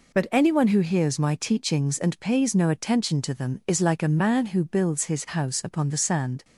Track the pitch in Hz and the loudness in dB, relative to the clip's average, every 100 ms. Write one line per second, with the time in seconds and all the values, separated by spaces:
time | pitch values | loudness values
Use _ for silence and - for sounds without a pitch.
0 | _ 196 185 247 311 311 233 202 165 185 | _ -4 0 2 4 4 4 4 2 2
1 | 156 139 147 151 - 220 - 156 143 139 | 2 0 -2 -2 -2 -2 0 0 0 0
2 | 175 - 185 262 262 190 170 156 - 240 | -2 -2 -2 0 2 2 2 0 0 -2
3 | - 147 135 131 127 - - 175 175 160 | 0 -2 -2 -6 -6 -4 -4 0 0 2
4 | 156 156 202 247 226 185 160 190 180 151 | 0 2 2 0 0 -2 -2 0 0 -2
5 | - 156 - 170 135 127 175 160 143 151 | -4 -6 -4 -4 -4 -4 -6 -4 -2 -2
6 | - 165 127 127 _ | -2 -2 -2 -6 _